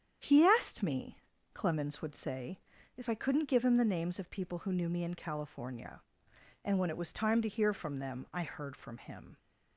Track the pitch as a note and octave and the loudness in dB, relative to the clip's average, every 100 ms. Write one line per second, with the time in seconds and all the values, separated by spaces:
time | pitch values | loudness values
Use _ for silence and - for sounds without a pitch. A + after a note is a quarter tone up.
0 | _ _ - C#4+ F4 A#4 - - F#3 C3 | _ _ 6 8 10 6 4 0 -2 -2
1 | - - _ _ _ - F#3+ D#3 D3 - | -6 -16 _ _ _ -2 0 2 -2 -4
2 | D#3 - D#3 C3 B2+ F#3 _ - - - | -8 -6 -6 -4 -6 -10 _ -20 -20 -8
3 | A#3+ A3 - C#4 D4+ B3+ B3 A#3+ A#3 F3 | -6 -2 0 0 4 2 4 4 4 2
4 | E3+ F3 F#3 - F#3 F3 G3+ F3+ E3+ F3 | -2 -4 -6 -6 -4 -4 -2 0 0 0
5 | E3+ F3 - D3+ D3 - B2+ A#2+ - - | -2 -4 -6 -4 -6 -8 -8 -8 -10 -14
6 | _ _ _ - - _ - G3 F3 D#3 | _ _ _ -20 -20 _ -2 0 0 -2
7 | E3+ - A3 A3+ G#3+ - G#3+ G3+ D#3 C#3 | -6 -2 2 2 0 0 0 0 -4 -4
8 | C3+ B2+ - F3 D#3+ - C#3+ C3 - A#2+ | -6 -8 -8 -6 -6 -6 -10 -10 -14 -12
9 | - F#2+ - - _ _ _ | -12 -14 -16 -20 _ _ _